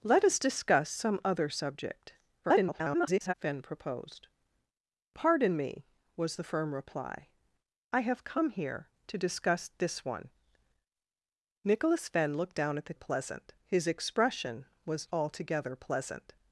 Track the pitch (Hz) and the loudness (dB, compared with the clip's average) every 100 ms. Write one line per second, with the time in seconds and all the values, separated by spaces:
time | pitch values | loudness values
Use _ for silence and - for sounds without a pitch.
0 | 214 311 392 - 269 - - 151 156 - | 6 6 6 4 0 0 4 4 4 -4
1 | 220 196 190 180 147 - 143 139 143 - | -2 0 0 0 -2 -2 -6 -6 -10 -10
2 | - - _ _ 175 285 185 - 151 143 | -16 -20 _ _ 4 4 4 0 -2 0
3 | 170 185 - - 160 143 - 151 151 120 | 2 0 0 -2 -2 -4 -8 -8 -6 -6
4 | - - - _ _ _ _ _ _ _ | -8 -16 -20 _ _ _ _ _ _ _
5 | _ - 320 330 214 160 135 - - _ | _ 0 4 6 4 2 -2 -6 -16 _
6 | _ - 165 - 170 160 156 139 - 143 | _ -4 -4 -4 -4 -2 -2 -4 -6 -8
7 | 131 50 - _ _ _ _ _ _ 247 | -6 -10 -14 _ _ _ _ _ _ 0
8 | 233 247 - 302 320 196 143 120 - _ | 2 -2 -2 0 0 0 -4 -4 -10 _
9 | - 196 180 - 185 170 - _ 180 - | -10 -2 -2 0 0 0 -2 _ -2 -2
10 | 135 113 - _ _ _ _ _ _ _ | -6 -6 -10 _ _ _ _ _ _ _
11 | _ _ _ _ _ _ 202 214 320 330 | _ _ _ _ _ _ 0 2 4 2
12 | - 170 151 147 180 - 147 147 - 160 | 0 0 2 0 -4 -2 -2 -2 -6 -14
13 | - 135 - 71 - _ _ 180 165 165 | -4 -4 -4 -10 -12 _ _ 0 0 -2
14 | - - 240 - 131 117 135 _ - 156 | -4 2 0 0 -8 -8 -14 _ -6 -6
15 | - 170 151 - 160 156 127 127 - 135 | -4 -2 -2 -4 -4 -4 -4 -10 -4 -4
16 | - 65 - _ _ | -4 -12 -14 _ _